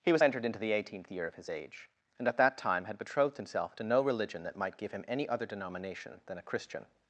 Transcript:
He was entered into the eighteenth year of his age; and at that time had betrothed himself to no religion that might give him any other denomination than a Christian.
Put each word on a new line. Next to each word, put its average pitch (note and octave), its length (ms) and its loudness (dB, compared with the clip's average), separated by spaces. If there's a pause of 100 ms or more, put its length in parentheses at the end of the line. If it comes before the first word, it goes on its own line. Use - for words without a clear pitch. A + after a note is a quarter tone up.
He F3 100 6
was D#3 100 8
entered B2 240 6
into A2 160 0
the A2 100 0
eighteenth G#2 400 -2
year F2+ 160 -2
of E2 80 -6
his - 160 -12
age; D2+ 400 -8 (300)
and A#2+ 80 0
at A#2 100 2
that C3 180 6
time F#2 300 0
had G#2 140 -8
betrothed C#3+ 380 2
himself F#2+ 400 -4
to - 60 -6
no A#2+ 180 4
religion A2 420 0
that E2+ 140 -8
might F#2+ 200 -4
give G#2 140 -6
him G2 160 -8
any C3+ 200 -2
other A2+ 200 -2
denomination F#2+ 800 -8
than F#2 100 -8
a F2 60 -12
Christian. - 420 -6 (240)